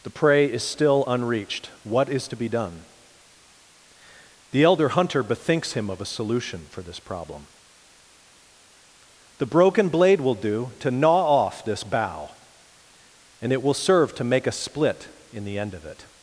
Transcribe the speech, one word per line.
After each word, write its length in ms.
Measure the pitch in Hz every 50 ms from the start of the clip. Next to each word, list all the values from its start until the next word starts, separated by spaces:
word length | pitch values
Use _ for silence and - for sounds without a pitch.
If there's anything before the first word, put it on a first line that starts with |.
| -
The 60 | 123
prey 360 | - - 160 151 143 143 143
is 180 | 139 113 123 -
still 420 | - - - 151 147 139 139 131
unreached. 640 | 127 123 123 120 117 120 110 101 - - - - - - - -
What 260 | 104 107 127 135 127
is 200 | 139 131 -
to 100 | - 135
be 120 | 113 120 110
done? 360 | 113 117 110 90 85 82 82 - - _ _ _ _ _ _ _ _ _ _ _ _ _ _ _ _ _ _ _ _ _ - - - - - - - _ _ _
The 120 | - 135
elder 260 | 147 165 185 160 156 127
hunter 340 | - 175 180 175 - 143
bethinks 500 | 120 101 117 - - - 165 165 - -
him 160 | - 120 107 101
of 120 | 95 90
a 60 | 98
solution 600 | - - - 113 107 117 123 - - - 87 78 -
for 140 | - 95
this 160 | 90 87 85 -
problem. 480 | _ - 95 87 80 76 76 73 73 - - - _ _ _ _ _ _ _ _ _ _ _ _ _ _ _ _ _ _ _ _ _ _ _ _ _ _ _ _ - _ _ _ _ _ _ _
The 80 | 147
broken 420 | 110 - 165 180 190 190 226 202 175
blade 320 | 143 165 180 190 196 170
will 140 | 135 131 123
do 380 | 101 110 107 104 110 123 123 - -
to 120 | - 135
gnaw 540 | 123 131 151 160 165 185 180 151 143 135 104
off 200 | 95 - - -
this 180 | 110 104 95
bough, 540 | - 104 110 117 110 92 80 76 78 - - - - - - - - _ _ - _ _ - _ - - _ _ _ _ _ _
and 120 | 113 120 131
it 100 | 131 123
will 120 | 143 139
serve 400 | - - - 190 175 151 - -
to 80 | - 127
make 240 | 120 131 131 -
a 40 | 123
split 580 | 113 - - - - 143 156 123 92 - - - - - - -
in 140 | - 110 101
the 140 | 101 101 101
end 160 | 104 104 92
of 100 | 85 78
it. 220 | 78 73 - - - _ _